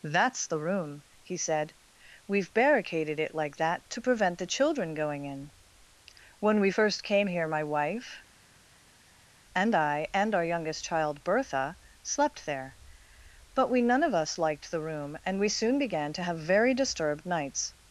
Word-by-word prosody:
"That's 180 +12 +2
the 160 - -2
room," 155 -4 -4 0.2
he 180 - -8
said; 155 -1 -1 0.5
"we've 200 -3 0
barricaded 180 - +3
it 155 - -2
like 150 -2 -3
that 165 +2 -1
to 245 - -6
prevent 215 -8 +2
the 180 -1 -6
children 265 - +1
going 150 -2 -3
in. 140 +1 -11 0.9
When 215 0 +4
we 195 -1 +4
first 210 0 +2
came 205 -1 +3
here, 170 -3 -1
my 155 -1 -1
wife, 150 - -3 1.4
and 195 +4 +3
I, 150 -1 +1
and 200 +2 +2
our 175 - +3
youngest 165 -2 -3
child, 150 -3 -1
Bertha, 155 - -1 0.3
slept 290 +1 0
there. 135 -3 -6 0.8
But 260 -2 +3
we 250 0 +4
none 245 +4 +4
of 335 -4 +3
us 160 +2 0
liked 155 -2 -2
the 165 -2 -3
room, 155 -1 -7
and 190 +1 -2
we 205 +1 +3
soon 230 +5 +2
began 160 - -1
to 180 - -4
have 175 -2 -3
very 205 +11 +4
disturbed 160 - -1
nights. 165 -7 -2
170 Hz, 165 wpm, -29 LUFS, 155-215 Hz, 1.4 s, When